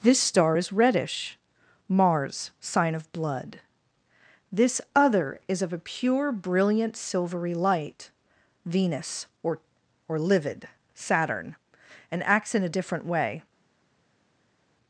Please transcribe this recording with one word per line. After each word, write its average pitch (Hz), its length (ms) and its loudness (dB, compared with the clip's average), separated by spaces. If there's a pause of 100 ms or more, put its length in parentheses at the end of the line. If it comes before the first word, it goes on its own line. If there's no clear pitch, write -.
This 247 160 6
star 160 380 4
is 175 160 -2
reddish 202 680 0 (520)
(Mars), 175 600 2 (100)
sign 165 340 0
of 156 160 -12
blood; 151 480 -6 (920)
this 233 300 2 (140)
other 208 540 2
is 185 120 -2
of 180 140 -2
a 170 60 -8
pure, 262 500 -2
brilliant 208 680 0
silvery 175 600 -4
light 170 560 -2 (520)
(Venus) 175 640 -2 (160)
or 160 160 -2 (500)
or 160 120 -2
livid 160 480 0 (260)
(Saturn), 156 600 -2 (560)
and 180 100 -4
acts 208 320 0
in 208 80 2
a 180 80 -2
different 175 380 -4
way. 151 400 -2 (1400)